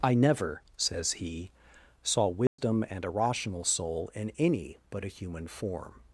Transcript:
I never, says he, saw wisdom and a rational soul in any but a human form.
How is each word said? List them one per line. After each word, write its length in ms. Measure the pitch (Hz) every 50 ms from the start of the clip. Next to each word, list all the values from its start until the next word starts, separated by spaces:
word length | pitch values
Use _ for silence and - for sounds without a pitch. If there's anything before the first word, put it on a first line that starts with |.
| -
I 120 | 131 123
never, 480 | 120 127 147 147 - 95 78 73 - _ - -
says 360 | - - - - 85 82 - -
he, 380 | - - 82 82 82 87 95 _ - - - - - - - _ _
saw 260 | _ - - 123 107
wisdom 560 | 95 87 95 120 131 _ - - 117 110 110 110 -
and 160 | 95 92 92
a 40 | 90
rational 540 | 85 104 110 120 123 - - 110 95 87 85
soul 460 | - - - 87 82 82 80 85 - -
in 160 | 107 107 107 -
any 400 | - 151 175 160 101 78 69 - - _ _
but 140 | - 98 98
a 60 | 98
human 380 | - - 98 90 85 80 82
form. 540 | 80 - - - 98 90 80 76 - - - - -